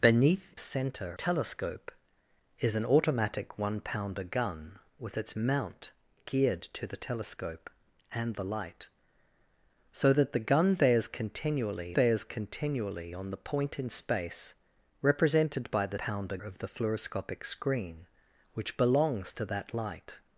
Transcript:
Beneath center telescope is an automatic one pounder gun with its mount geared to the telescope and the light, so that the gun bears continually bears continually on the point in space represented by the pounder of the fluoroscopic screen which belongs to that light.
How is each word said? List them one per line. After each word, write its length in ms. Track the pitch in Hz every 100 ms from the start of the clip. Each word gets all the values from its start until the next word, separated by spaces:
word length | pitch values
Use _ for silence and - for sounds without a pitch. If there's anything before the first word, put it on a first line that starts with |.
Beneath 540 | 120 117 139 190 - -
center 600 | - 135 131 - 90
telescope 760 | - - 175 113 - 90 - - _ _ _ _ _ _ _
is 180 | 113
an 120 | 107 117
automatic 720 | 143 156 127 107 - 98 -
one 220 | 104 107
pounder 420 | - 110 101 95
gun 560 | 92 127 113 80 80 95 _ _
with 180 | 120
its 220 | - 107
mount 560 | 110 117 139 104 - - _ _ _
geared 380 | - 135 131 87 -
to 120 | - 98
the 80 |
telescope 760 | - - 117 107 - 85 80 - _ _ _ _
and 240 | 117 117 101
the 80 |
light, 440 | 95 107 90 - - _ _ _ _ _ _ _ _ _ _
so 220 | - 139
that 180 | 135 135
the 80 | 123
gun 360 | 110 147 190
bears 340 | 185 135 120 -
continually 880 | - 110 - 151 147 110 92 87
bears 340 | 87 120 110
continually 920 | - - 104 - 151 139 101 92 85
on 160 | 90 95
the 80 | 95
point 400 | - 143 143 -
in 100 | 127
space 640 | - - 107 85 - - - _ _ _ _
represented 720 | 135 143 156 156 151 - 120
by 160 | 107 101
the 120 |
pounder 420 | 98 - 101 95 95
of 160 | 104 92
the 100 | -
fluoroscopic 800 | - 113 110 - 98 - 92 -
screen 640 | - 139 135 90 82 85 _ _ _ _ -
which 200 | - -
belongs 560 | 123 135 156 113 90
to 120 | - 104
that 260 | 101 -
light. 480 | 113 107 82 - - _